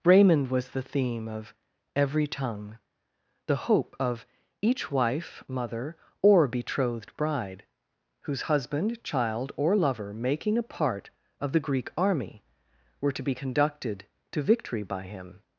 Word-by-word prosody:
Raymond 180 -7 +8
was 125 -1 0
the 135 - -3
theme 125 -4 -2
of 110 0 -8 0.4
every 145 +2 +3
tongue, 115 -7 -5 0.7
the - - -1
hope - - +3
of 120 -3 -1 0.3
each 240 - +1
wife, 135 +4 0
mother 130 +4 -5 0.2
or 190 -7 +8
betrothed 120 -1 -2
bride, 135 -12 -2 0.6
whose 140 -2 -3
husband, 155 - 0
child, 120 0 -1
or 165 +8 +3
lover, 130 - +1
making 140 - 0
a 235 - +1
part 135 - -2 0.3
of 145 -1 -2
the 165 - +4
Greek 140 -3 -2
army, 150 - 0 0.6
were 145 0 +2
to 130 - -6
be 135 -3 0
conducted 130 -6 -1 0.3
to 150 - 0
victory 145 - +2
by 95 -1 -5
him. 95 -1 -12
135 Hz, 140 wpm, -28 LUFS, 115-150 Hz, 0.7 s, Raymond